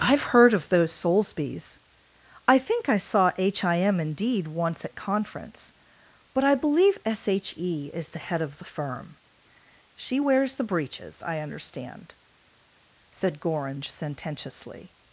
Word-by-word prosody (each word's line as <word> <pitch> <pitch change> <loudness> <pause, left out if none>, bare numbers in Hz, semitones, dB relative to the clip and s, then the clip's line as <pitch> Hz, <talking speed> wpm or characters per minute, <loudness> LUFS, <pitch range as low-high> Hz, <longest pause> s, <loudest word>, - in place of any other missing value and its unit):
I've 280 +2 +3
heard 240 -2 +10
of 170 -7 -3
those 170 -3 +4
Soulsbys; 180 +5 -1 0.7
I 260 +1 +9
think 450 - -2
I 215 - +5
saw 195 -1 +3
HIM 185 0 +2
indeed 180 - -1
once 165 +1 -3
at - - -9
Conference, 210 +1 -5 0.6
but 265 - +1
I 280 0 +6
believe 320 +8 +4
SHE 185 -8 -2
is 165 -2 -7
the - - -10
head 165 +1 -4
of 145 -2 -5
the - - -15
firm; 135 -3 -8 0.8
"She 260 +2 -2
wears 270 -2 +2
the 270 - -2
breeches, 170 - -5
I 165 -2 -4
understand," 150 -1 -10 0.9
said 180 -6 -3
Gorringe 140 -4 -4
sententiously. 150 -1 -8
185 Hz, 130 wpm, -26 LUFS, 160-240 Hz, 0.9 s, heard